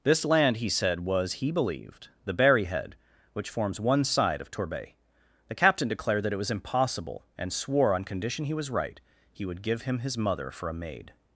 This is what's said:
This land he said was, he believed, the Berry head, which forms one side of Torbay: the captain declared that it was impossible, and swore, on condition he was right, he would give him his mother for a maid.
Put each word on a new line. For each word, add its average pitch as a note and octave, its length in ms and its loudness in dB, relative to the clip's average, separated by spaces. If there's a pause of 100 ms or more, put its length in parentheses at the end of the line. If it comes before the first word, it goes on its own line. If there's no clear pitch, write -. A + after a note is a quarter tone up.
This D#3 220 4
land D3 320 4
he A2+ 120 -2
said F2 320 0
was, F#2 320 0
he C3+ 180 -2
believed, F#2 580 -4 (160)
the F#2+ 80 -2
Berry B2 320 6
head, E2 300 -6 (380)
which G#2 160 -6
forms G2+ 300 -2
one C3 240 2
side F#2 380 2
of - 80 -10
Torbay: E2 460 -6 (520)
the - 80 -6
captain F3+ 320 4
declared G#2+ 360 0
that G#2 100 0
it G2 40 -2
was G2 120 -2
impossible, G2+ 760 -2 (140)
and F#2 160 -6
swore, C3+ 400 2
on F#2 100 0
condition G#2+ 420 -4
he D3 80 -4
was D3+ 180 -6
right, D#2+ 280 -2 (320)
he - 140 -8
would F2+ 160 -4
give A2+ 220 -2
him B2+ 160 -2
his B2 180 -6
mother F2+ 320 -2
for E2+ 200 -8
a E2 40 -4
maid. D#2 400 -10 (220)